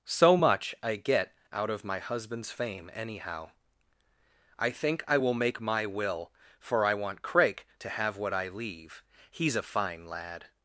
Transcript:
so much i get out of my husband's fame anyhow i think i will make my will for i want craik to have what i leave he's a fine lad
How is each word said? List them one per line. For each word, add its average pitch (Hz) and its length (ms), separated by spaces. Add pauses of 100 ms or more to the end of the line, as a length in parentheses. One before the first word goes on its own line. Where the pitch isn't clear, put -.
so 180 320
much 151 460
i 113 140
get 104 380 (180)
out 104 180
of 104 160
my 95 140
husband's 113 520
fame 95 420
anyhow 90 560 (1080)
i 120 140
think 156 360
i 143 100
will 127 180
make 120 260
my 110 260
will 98 440 (300)
for 113 240
i 104 100
want 101 280
craik 139 440 (140)
to - 100
have 107 260
what 101 180
i 92 140
leave 90 540 (280)
he's 156 260
a 101 60
fine 87 440
lad 85 400 (180)